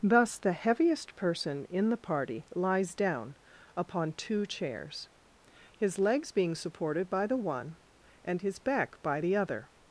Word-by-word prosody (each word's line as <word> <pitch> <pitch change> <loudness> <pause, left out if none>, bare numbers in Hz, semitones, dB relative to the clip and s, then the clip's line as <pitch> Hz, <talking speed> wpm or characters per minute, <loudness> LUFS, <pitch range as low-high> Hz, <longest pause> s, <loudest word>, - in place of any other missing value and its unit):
Thus, 235 +2 +7
the 195 -3 +2
heaviest 285 - +3
person 170 -6 -1
in 190 +4 +1
the 235 - +2
party 145 - -3
lies 190 0 +2
down 175 -9 -1 0.4
upon 170 -2 -2
two 210 +3 -1
chairs, - - -6 0.7
his 195 -3 0
legs 255 +10 +3
being 175 -5 +2
supported 170 +1 -3
by 195 +2 +1
the 260 - +2
one, 160 -5 -4 0.5
and 180 0 -2
his 195 -1 -2
back 270 0 0
by 145 -1 0
the 175 +5 +2
other. 200 -2 -1
190 Hz, 150 wpm, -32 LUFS, 165-210 Hz, 0.7 s, Thus